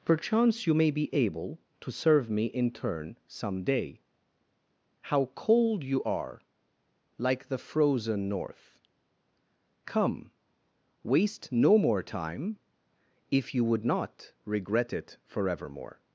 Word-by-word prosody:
Perchance 220 +7 +3
you 160 - +4
may 155 0 +4
be 150 0 -3
able 145 +4 -1 0.2
to 125 - -8
serve 145 -1 +4
me 105 +1 0
in 120 +1 -1
turn 80 -8 -6
some 95 -2 -5
day. 135 +5 -1 1.0
How 135 -3 +1
cold 225 -5 +3
you 135 0 -1
are! - - -4 0.8
Like 130 +2 -1
the 130 - -2
frozen 120 -10 0
North! 100 -1 -7 1.1
Come! - - -1 0.7
Waste 200 - +1
no 125 - +7
more 110 - +2
time, 140 - -6 0.7
if 135 -1 0
you 125 -2 +2
would 115 -1 +1
not - - -3
regret 105 +3 -1
it - - -7
forevermore." 90 -7 -5
130 Hz, 120 wpm, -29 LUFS, 105-155 Hz, 1.1 s, no